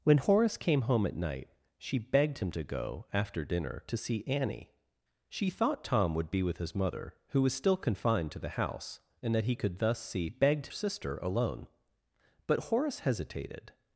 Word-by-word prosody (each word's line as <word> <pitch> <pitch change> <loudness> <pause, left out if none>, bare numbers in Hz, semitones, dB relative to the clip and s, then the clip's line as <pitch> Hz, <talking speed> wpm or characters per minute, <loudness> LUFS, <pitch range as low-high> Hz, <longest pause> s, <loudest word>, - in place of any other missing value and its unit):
When 150 -1 +9
Horace 205 - +5
came 145 -6 +3
home 115 -3 +3
at - - -2
night 75 -6 -4 0.3
she 130 - -2
begged 135 +4 +2
him 95 -4 -2
to 80 -2 -5
go, - - -6
after 100 -6 -1
dinner, 85 0 -3
to 115 - -2
see 110 -1 -3
Annie. 135 0 -2 0.6
She - - -1
thought - - 0
Tom 85 - +3
would 80 0 -1
be 95 +1 0
with 90 -2 -1
his 85 -1 -5
mother, 95 -2 -2
who 135 - +3
was 130 0 +3
still 190 +8 +3
confined 115 - 0
to - - -9
the - - -5
house, - - -4 0.2
and 115 - 0
that 110 -1 +2
he 125 +1 +1
could 100 -6 -3
thus 115 +1 +1
see 95 -6 -3
begged 140 - +2
sister 205 -1 -3
alone. - - -1 0.8
But - - +1
Horace 270 +4 +1
hesitated. 130 -5 -4
115 Hz, 185 wpm, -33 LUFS, 90-140 Hz, 0.8 s, When